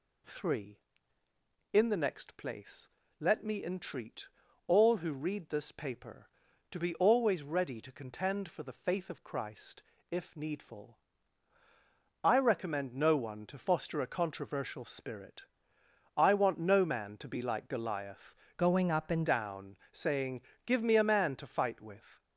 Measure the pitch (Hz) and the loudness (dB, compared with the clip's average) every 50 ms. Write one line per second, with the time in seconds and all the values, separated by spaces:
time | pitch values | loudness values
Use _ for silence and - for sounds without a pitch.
0 | _ _ _ _ _ - - - - 180 143 113 101 104 107 _ _ _ _ _ | _ _ _ _ _ -18 -14 -6 -2 -2 -2 -2 -4 -10 -18 _ _ _ _ _
1 | _ _ _ _ _ _ _ _ _ _ _ _ _ _ - 202 233 233 214 170 | _ _ _ _ _ _ _ _ _ _ _ _ _ _ 2 2 2 4 0 0
2 | 147 135 - - - - _ - - 135 117 107 101 - - - - _ _ _ | 0 -2 -2 -6 -16 -16 _ -10 -8 -8 -8 -8 -12 -16 -18 -18 -18 _ _ _
3 | _ _ _ _ 151 170 - - - 220 214 202 - 175 185 180 - - - 135 | _ _ _ _ 0 2 2 2 0 -4 -4 -4 -4 -6 -6 -6 -6 -8 -8 -8
4 | 110 - _ - - - _ _ _ _ _ _ _ - 165 202 220 226 233 175 | -8 -10 _ -16 -18 -18 _ _ _ _ _ _ _ 4 6 6 6 6 4 2
5 | 160 165 143 131 139 180 202 208 160 _ - 147 - - - - 165 139 120 _ | -2 -4 -4 -2 -4 -4 -4 -4 -6 _ -4 -4 -4 -6 -14 -8 -6 -6 -6 _
6 | - 117 - - - _ _ _ _ _ _ _ _ _ - 160 165 180 170 - | -12 -16 -16 -16 -20 _ _ _ _ _ _ _ _ _ -6 -4 -4 -4 0 4
7 | 180 202 233 247 233 214 190 160 143 143 160 180 180 147 127 110 - 131 - - | 6 6 6 6 4 2 0 0 -4 -2 0 0 0 0 -4 -10 -10 -14 -14 -12
8 | 135 127 - - 180 190 196 202 196 160 - - 139 131 - - _ - 185 202 | -12 -12 -6 -2 -2 -2 -2 -2 -6 -8 -10 -10 -10 -10 -10 -6 _ -2 -2 -2
9 | 175 - 160 - _ - - 135 110 107 110 - - - - - _ _ _ _ | -4 -8 -14 -12 _ -6 -4 -4 -4 -4 -10 -12 -14 -14 -14 -16 _ _ _ _
10 | _ _ 175 180 - - - 156 147 156 151 - - - 117 104 110 117 113 _ | _ _ -6 -6 -6 -8 -10 -8 -6 -6 -6 -8 -10 -14 -14 -14 -14 -16 -20 _
11 | _ _ _ _ _ _ _ _ _ _ _ _ _ _ _ _ _ _ _ _ | _ _ _ _ _ _ _ _ _ _ _ _ _ _ _ _ _ _ _ _
12 | _ _ _ _ - 165 214 262 269 240 190 - - 170 151 143 139 127 120 131 | _ _ _ _ 2 4 4 6 4 4 2 2 0 -2 -2 -2 -2 -4 -2 2
13 | 147 160 156 143 117 110 107 107 107 - - 131 - - 180 - - - - 147 | 4 4 4 4 0 -4 -6 -8 -10 -12 -14 -8 2 2 2 2 0 -4 -4 -4
14 | 131 - - - 175 165 - - 147 - 143 139 131 - - 143 117 - - - | -4 -2 0 0 0 0 0 -6 -6 -4 -4 -4 -4 -4 -8 -10 -12 -12 -14 -10
15 | _ 127 113 101 95 95 _ - - _ _ _ _ _ _ _ _ _ _ _ | _ -8 -8 -8 -10 -14 _ -20 -20 _ _ _ _ _ _ _ _ _ _ _
16 | _ _ _ 147 156 185 202 196 202 190 160 - 165 175 196 196 185 160 135 113 | _ _ _ 4 6 6 6 6 4 4 4 2 4 4 6 6 6 2 0 -4
17 | 104 101 104 - - 123 135 123 117 123 110 107 - _ 139 120 113 113 104 98 | -4 -8 -10 -12 -10 -6 -6 -4 -2 -2 -2 -2 -4 _ -6 -4 -2 -2 -2 -4
18 | 101 98 101 - - - - _ _ _ _ - 175 180 175 185 180 175 160 156 | -4 -8 -12 -14 -18 -20 -20 _ _ _ _ 2 2 4 4 4 2 2 2 0
19 | - - 170 165 160 156 135 117 107 104 98 95 98 98 98 _ - _ _ - | 0 0 0 0 2 2 2 0 0 -6 -8 -10 -12 -14 -16 _ -20 _ _ -4
20 | - 165 147 139 135 131 131 120 _ - _ _ _ - 247 240 220 233 220 220 | -2 -2 0 0 -2 -4 -6 -8 _ -16 _ _ _ 0 0 2 4 4 6 6
21 | 214 214 214 208 185 147 135 - 147 - - - 131 120 - - 110 110 101 - | 6 6 4 4 2 2 -2 -6 -10 -6 -2 0 0 0 -2 -8 -14 -16 -16 -16
22 | _ - - _ _ _ _ | _ -20 -20 _ _ _ _